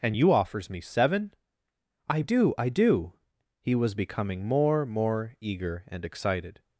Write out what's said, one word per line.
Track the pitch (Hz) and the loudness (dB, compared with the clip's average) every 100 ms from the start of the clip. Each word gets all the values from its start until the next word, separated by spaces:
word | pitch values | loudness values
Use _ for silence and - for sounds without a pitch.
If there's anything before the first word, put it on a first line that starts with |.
"And | 117 | -2
you | 110 175 | 2 4
offers | 117 92 107 92 | 4 2 -6 -8
me | 92 | -12
seven?" | - - 135 202 208 _ _ _ _ _ _ _ - | -4 2 2 2 -4 _ _ _ _ _ _ _ -4
"I | 156 | -2
do! | 147 254 196 - | 0 2 2 2
I | 123 | -2
do!" | 123 233 117 82 _ _ _ _ _ | 2 4 4 -2 _ _ _ _ _
He | - | -2
was | 123 117 | 0 0
becoming | 101 95 - 101 92 104 | -2 -4 -4 -4 -4 -2
more | 135 147 151 139 | 2 2 2 -2
more | 107 110 110 113 - | -2 -2 -2 -6 -8
eager | 107 95 90 87 - | -6 -4 -4 -6 -10
and | 92 | -10
excited. | 85 - 101 92 85 - _ | -10 -4 -2 -2 -4 -18 _